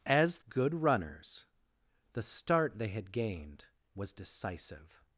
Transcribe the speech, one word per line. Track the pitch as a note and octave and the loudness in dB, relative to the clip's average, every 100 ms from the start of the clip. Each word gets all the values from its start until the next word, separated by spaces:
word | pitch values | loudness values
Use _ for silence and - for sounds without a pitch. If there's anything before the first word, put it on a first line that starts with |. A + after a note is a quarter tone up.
As | - C#3+ E3 F3 - | 6 6 6 0 -4
good | B2+ C3 | 2 2
runners, | E3 D#3 A#2+ E2 - - - - _ _ _ _ _ _ | 4 4 4 0 -8 -12 -12 -14 _ _ _ _ _ _
the | B2 | -8
start | - - - E3 D3+ A2 | -6 -6 2 2 2 -2
they | A2 | -4
had | G2+ F#2 | -4 -4
gained | A#2 A2+ F2 D2 C#2+ - _ _ | -2 -2 -4 -10 -16 -20 _ _
was | G2 G2 | -8 -8
decisive. | - F#2+ - G2+ E2+ - D#2 D#2 - _ | -8 -8 -6 -6 -6 -10 -12 -18 -20 _